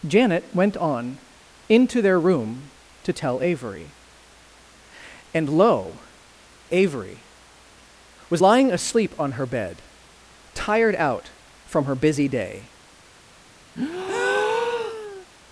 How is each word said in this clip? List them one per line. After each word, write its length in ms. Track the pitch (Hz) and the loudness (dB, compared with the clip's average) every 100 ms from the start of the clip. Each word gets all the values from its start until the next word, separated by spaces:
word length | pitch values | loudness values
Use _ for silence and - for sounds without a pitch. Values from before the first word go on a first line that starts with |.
Janet 440 | 156 190 254 170 - | 2 2 4 0 -2
went 220 | 180 196 196 | 0 0 0
on 420 | 160 127 120 135 - - - - - | -4 -4 -6 -12 -20 -20 -20 -20 2
into 320 | 220 254 247 | 4 4 2
their 180 | 196 185 | 2 4
room 520 | 170 165 110 123 143 - - - | 4 2 -2 -8 -14 -20 -20 -10
to 80 | - | -8
tell 300 | - 139 123 | -4 -4 -2
Avery. 540 | 175 165 120 95 76 - - - - - - - - - - - - - - | -2 -4 -8 -12 -16 -20 -20 -20 -20 -20 -20 -20 -20 -20 -20 -20 -20 -20 -6
And 160 | 165 147 | -2 0
lo, 520 | 156 220 139 90 - - - - - - - - | 4 4 4 -2 -14 -20 -20 -20 -20 -20 -20 -2
Avery 560 | 175 190 135 95 - - - - - - - - - - - - | 2 2 0 -10 -16 -20 -20 -20 -20 -20 -20 -20 -20 -20 -20 -4
was 140 | 170 | 4
lying 300 | 190 240 262 | 6 6 4
asleep 440 | 175 - 233 196 - | 0 0 0 -2 -4
on 140 | 143 | -6
her 140 | 123 131 | -4 -4
bed, 360 | 123 92 87 - - - - - - - | -4 -6 -10 -20 -20 -20 -20 -20 -20 -18
tired 440 | - - 220 226 190 | -10 -2 2 2 2
out 360 | 151 107 - - - - | 0 -2 -8 -20 -20 -20
from 220 | - 160 139 | -4 -2 0
her 80 | |
busy 340 | 131 151 143 139 | 2 2 2 0
day. 440 | 123 92 98 - - - - - - - - - - - - 294 349 370 381 392 415 427 453 480 466 440 440 415 392 370 - - | -2 -6 -10 -16 -20 -20 -20 -20 -20 -20 -20 -20 -20 -20 -10 -8 -8 -6 -2 0 0 0 0 -2 -4 -6 -10 -14 -16 -20 -20 -20